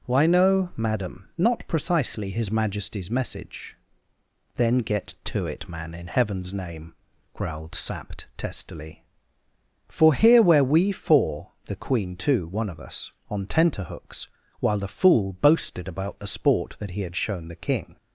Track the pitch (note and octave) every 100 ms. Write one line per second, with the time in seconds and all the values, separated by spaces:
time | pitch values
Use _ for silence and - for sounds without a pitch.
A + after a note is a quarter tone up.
0 | - B2+ D#3+ F3+ F#3+ F#3+ F3+ - A2+ G#2+
1 | F2+ - - - G3+ A#3+ - D#3 - E3+
2 | D3 - G2 F#2+ G#2 A2 G#2+ G2 - G2+
3 | F2+ B2 B2 - D#2+ - - - _ _
4 | _ _ _ _ _ - A#2 B2+ A2 G#2
5 | - - - G#2+ E2+ - - E2 E2 E2+
6 | F2+ C3 A2 F#2+ F#2 G2 F2 E2 D#2+ _
7 | _ _ _ - F#2 D#2 D#2+ - - F2+
8 | - - - - G2 E2 - E2+ D#2 -
9 | _ _ _ _ _ _ _ _ _ -
10 | D#3 C#3 A3+ A#3+ F#3 D3+ C3 D#3 G3 F#3+
11 | - D3+ E2+ D2 F2 _ - G2+ - B2+
12 | F#2 F2 - B2 E2+ G2 G#2+ D#2 C2+ -
13 | - _ _ G#2 F#2+ - E3+ - F#2 E2+
14 | _ - - _ _ _ A2+ G#2 G2 -
15 | F#3 C3+ G2 F#2 D3 D#3+ - - F2+ E2+
16 | G2 - G2+ - D3 G#2 - - G#2 F#2
17 | F2+ - - F#2 E2 E2 - B2 - -
18 | _